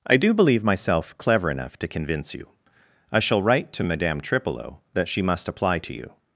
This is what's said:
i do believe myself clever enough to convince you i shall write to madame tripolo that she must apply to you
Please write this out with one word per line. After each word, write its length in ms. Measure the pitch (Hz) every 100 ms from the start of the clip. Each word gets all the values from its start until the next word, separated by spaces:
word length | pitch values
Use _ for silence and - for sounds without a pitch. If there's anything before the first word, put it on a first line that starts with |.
| -
i 100 | 127
do 160 | 208
believe 300 | 220 170 117
myself 540 | 107 95 - 85 - -
clever 340 | - 113 87
enough 260 | 67 64 -
to 100 | 85
convince 460 | - 76 78 73
you 140 | 67 - _ _ _ _ _ _
i 80 | 110
shall 220 | - 107
write 300 | 101 131 -
to 100 | -
madame 380 | 90 80 85 73
tripolo 580 | - 131 - 62 60 - _
that 140 | 95 87
she 140 | -
must 260 | 92 85 -
apply 320 | - 95 87
to 140 | -
you 200 | 62 - _ _